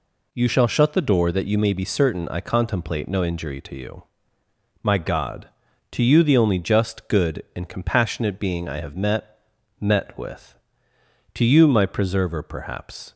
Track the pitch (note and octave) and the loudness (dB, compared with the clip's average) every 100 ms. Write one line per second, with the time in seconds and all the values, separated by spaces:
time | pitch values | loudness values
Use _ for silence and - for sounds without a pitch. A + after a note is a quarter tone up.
0 | _ _ _ - A#2+ - A#2+ - D3+ F#3+ | _ _ _ -2 0 2 2 4 2 2
1 | C3 F#2 F2 F2+ F#2+ G#2 G#2+ F#2+ F#2 - | 0 2 2 0 0 0 2 0 -4 0
2 | C3+ F2+ E2 E2+ - A#2 A2+ F#2+ - D#2+ | 0 0 -6 -6 -2 -2 0 -4 -4 -6
3 | - F#2+ F2 E2+ D#2 C2+ - C2+ B1 G1+ | -2 -2 -2 -2 -6 -8 -10 -12 -12 -14
4 | _ _ _ _ _ _ _ _ A2 G2+ | _ _ _ _ _ _ _ _ -2 0
5 | E2+ E2 B1+ G#1 - _ _ _ _ - | 0 -2 -4 -10 -16 _ _ _ _ -2
6 | A#2+ D3+ D3+ C3 G#2+ F#2 E2+ G#2+ A2+ - | 4 4 6 4 4 0 2 2 2 -8
7 | _ G#2 E2+ D2+ - - F2+ - - B2 | _ 0 0 -4 -12 -12 -10 -8 -2 0
8 | A2+ - A2 F#2 F#2+ F2 E2+ D2 D2+ D#2+ | 0 -2 -4 -2 -4 -4 -4 -8 -8 -4
9 | G#2 G#2+ - _ _ _ _ _ G#2 G#2 | -2 -2 -4 _ _ _ _ _ 0 0
10 | - - A1 - - _ _ _ _ _ | 0 -10 -10 -12 -20 _ _ _ _ _
11 | _ _ _ - A#2 D3 D#3+ A#2 G2 - | _ _ _ -2 4 6 6 4 2 0
12 | F#2+ F#2+ F2+ D#2+ - C2 - - - - | -2 0 0 -4 -8 -10 -10 -12 -12 -18
13 | - | -20